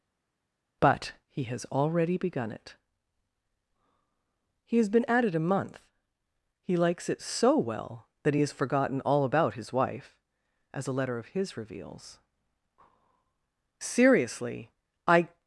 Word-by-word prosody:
But - - +3
he 145 - -7
has 125 0 -8
already 165 +6 0
begun 185 -2 -4
it. - - -16 1.9
He 235 - 0
has 225 -3 +3
been 230 +3 +4
at 240 0 +3
it 190 -7 -1
a - - +2
month. 190 +4 -1 0.8
He 185 - -2
likes 175 +1 0
it - - -3
so 265 +5 +3
well 115 - -5 0.2
that 150 -1 +2
he 145 - +2
has 145 -1 +1
forgotten 135 -1 -1
all 140 +2 +2
about 130 - +2
his - - -12
wife, - - -3 0.5
as 140 - -7
a 135 - -3
letter 130 -2 -3
of 115 +1 -12
his 190 -1 -4
reveals. - - -14 1.6
"Seriously, 230 - +3 0.4
I 170 -1 +6
160 Hz, 130 wpm, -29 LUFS, 135-195 Hz, 1.9 s, I